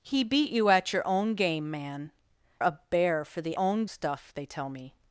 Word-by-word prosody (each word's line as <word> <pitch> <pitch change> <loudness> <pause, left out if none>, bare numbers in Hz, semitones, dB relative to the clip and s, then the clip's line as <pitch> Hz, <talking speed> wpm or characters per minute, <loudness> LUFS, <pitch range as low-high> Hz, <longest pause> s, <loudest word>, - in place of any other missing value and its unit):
He 275 -1 +1
beat 280 +5 +2
you 225 -3 +3
at 185 -1 +6
your - - 0
own 200 +4 +1
game, 160 -7 0
man. 145 0 -8 0.5
A 175 -4 +1
bear 175 -3 +2
for 170 +3 -9
the 165 +1 -5
own 200 +4 +1
stuff, 150 -8 -6
they 145 -1 -9
tell 140 -1 -8
me. 130 0 -14
175 Hz, 200 wpm, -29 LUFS, 145-205 Hz, 0.5 s, at